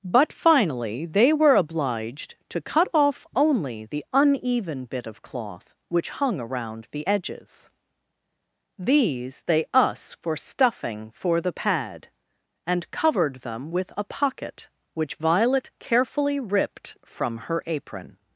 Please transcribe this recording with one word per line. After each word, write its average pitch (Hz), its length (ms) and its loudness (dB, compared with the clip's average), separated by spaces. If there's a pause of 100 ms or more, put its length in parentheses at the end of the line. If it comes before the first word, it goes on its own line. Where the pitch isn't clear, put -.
But 190 300 2
finally 143 720 2
they 196 260 4
were 302 240 6
obliged 143 800 -2 (140)
to 175 100 -4
cut - 340 0
off 285 420 2
only 170 500 0
the 147 180 -6 (100)
uneven 247 720 0
bit 123 200 -6
of 113 160 -10
cloth 104 540 -8 (140)
which 170 200 0
hung 240 300 -2
around 113 520 -6
the 147 160 -4
edges. - 640 -4 (1080)
These 175 680 0
they 160 260 2
us 202 480 2
for 156 160 -2
stuffing 110 760 -2
for 170 280 -2
the 170 120 -2
pad, 123 560 -4 (580)
and 180 240 -2
covered 185 460 0
them 123 340 -8
with 180 260 -4
a 208 80 -4
pocket - 640 -4 (240)
which 156 220 -4
Violet 208 640 2
carefully 285 600 0
ripped 190 640 -4
from 117 340 -6
her 165 280 -4
apron. 131 500 -8 (180)